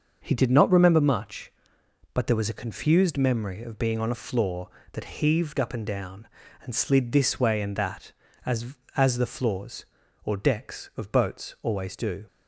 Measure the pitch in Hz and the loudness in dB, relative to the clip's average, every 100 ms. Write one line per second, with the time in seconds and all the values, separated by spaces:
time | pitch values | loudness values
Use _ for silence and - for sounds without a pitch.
0 | _ _ - 127 123 127 220 180 175 160 | _ _ -2 2 4 6 6 6 6 6
1 | 147 107 - - - _ _ _ _ _ | 4 0 -4 -16 -18 _ _ _ _ _
2 | _ - - 113 104 - 120 - 147 170 | _ -4 0 0 0 -4 -8 -4 2 4
3 | 185 139 131 120 104 92 117 107 113 113 | 4 2 0 0 -4 -8 -10 -4 -2 0
4 | 113 120 - 123 98 90 90 - - - | -2 -4 -2 0 0 -2 -10 -16 -12 -10
5 | - - 151 160 156 147 117 117 107 98 | -10 -2 0 2 0 -2 -4 -4 -4 -6
6 | 92 95 110 _ - - - - - 135 | -8 -12 -20 _ -20 -16 -8 -6 2 2
7 | 120 139 131 - 117 110 101 101 95 - | 4 0 0 0 0 2 -2 -2 -4 -4
8 | - _ _ _ - 117 120 - _ - | -18 _ _ _ -4 -4 -4 -14 _ 0
9 | 135 123 123 - 123 95 110 - - _ | 0 2 -4 -2 -2 -2 -8 -16 -18 _
10 | _ _ - 101 143 110 - - - - | _ _ -4 0 0 0 -6 -16 -12 -12
11 | 101 131 98 - - - 127 101 95 - | 0 2 2 -4 -16 -6 -4 -4 -6 -4
12 | 110 90 104 _ | -4 -4 -10 _